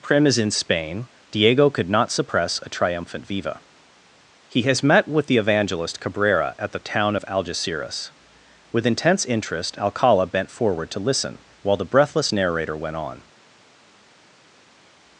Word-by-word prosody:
Prim 145 0 +4
is 135 -4 +5
in 105 -2 +1
Spain" 100 +4 -1 0.2
Diego 115 +7 +6
could - - -3
not - - +2
suppress - - 0
a - - -15
triumphant 85 -1 -4
viva. 100 -3 -7 0.9
"He - - 0
has 130 -1 +2
met 145 +3 +6
with 150 0 0
the 130 - +4
evangelist 105 -6 0
Cabrera - - 0
at - - -6
the - - -7
town 105 -1 -1
of 100 - -3
Algeciras" 95 -3 -4 0.6
With 115 +1 -1
intense 160 +11 +3
interest 115 -5 -4
Alcala 95 - +3
bent 95 +2 -3
forward 90 -9 -2
to - - -6
listen, 135 +7 -1 0.2
while 100 0 +2
the 100 - -6
breathless 145 - +3
narrator 85 -6 -1
went 80 0 -8
on. 80 -1 -9
105 Hz, 145 wpm, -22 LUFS, 90-130 Hz, 0.9 s, Diego